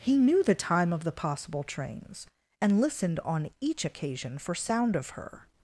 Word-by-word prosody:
He 265 Hz, +2 st, +4 dB
knew 280 Hz, +9 st, +7 dB
the 205 Hz, -, +5 dB
time 175 Hz, 0 st, +2 dB
of 165 Hz, -2 st, -2 dB
the 165 Hz, -, -1 dB
possible 145 Hz, -2 st, -4 dB
trains, 140 Hz, -, -9 dB, 0.3 s
and 205 Hz, 0 st, +4 dB
listened 235 Hz, -, 0 dB
on 160 Hz, -2 st, -3 dB
each 305 Hz, -, -2 dB
occasion 135 Hz, -4 st, -6 dB
for 175 Hz, +5 st, -5 dB
sound 230 Hz, +3 st, +1 dB
of 135 Hz, -, -4 dB
her. -, -, -13 dB
175 Hz, 180 wpm, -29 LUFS, 150-240 Hz, 0.3 s, knew